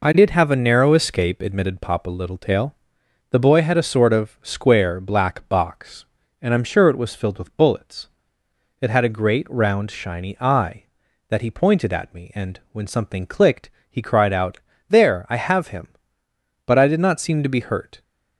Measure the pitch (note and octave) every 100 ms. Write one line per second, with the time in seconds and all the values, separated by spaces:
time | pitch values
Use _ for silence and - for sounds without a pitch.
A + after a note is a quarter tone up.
0 | D3 D#3+ G#3 F3 D#3 C3+ A#2+ A#2+ C#3 D#3+
1 | - - F2 F#2 G#2 G2 F#2+ F#2 - F2
2 | F2+ F2+ F2+ F#2 - G2 C3+ _ _ _
3 | _ _ _ B2 C3+ D#3 D#3 E3+ D#3 C3
4 | A#2+ A2 A2 _ - - C3 A2+ F#2 F2+
5 | F#2+ G#2 F#2 - _ F#2+ E2+ - - -
6 | _ _ _ _ B2 A#2+ A#2+ - F3+ B2+
7 | A#2 - G#2+ G2 F2+ - D#3 F#2+ _ -
8 | - _ _ _ _ _ _ _ A#2+ B2
9 | A#2+ A2 G#2+ A#2+ F3 B2 G#2 G2 G#2 -
10 | G2 F2 F#2 - B2+ C3+ F#2 A2+ _ _
11 | _ _ _ G#2+ A#2 - F#3+ G#3 G#2+ E2+
12 | F2+ F2 F2+ G#2 F#2 F2+ _ G#2+ G#2 A#2+
13 | G#2 F#2 F#2 - G3 - - _ _ -
14 | G#2+ A2+ G2+ F#2+ F#2 - _ _ _ A3
15 | F#3 F#2 - A#2+ - F#3 - F#2 - _
16 | _ _ _ _ _ _ - B2 C#3 D#3+
17 | F#3 D#3+ - D#3 C#3 B2+ - G#2 - -
18 | _ _ _